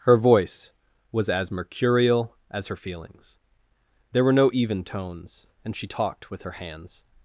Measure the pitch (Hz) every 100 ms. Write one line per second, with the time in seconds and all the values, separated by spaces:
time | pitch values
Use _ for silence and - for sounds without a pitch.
0 | - 120 123 110 87 - - _ _ _
1 | _ 113 104 92 92 92 87 - 123 120
2 | 123 120 117 _ _ 101 - 98 95 87
3 | 73 - - _ _ _ _ _ _ _
4 | _ 123 131 135 135 127 113 98 90 101
5 | 92 85 87 - _ _ 113 - 95 -
6 | 104 - - 95 92 - 87 78 87 -
7 | _ _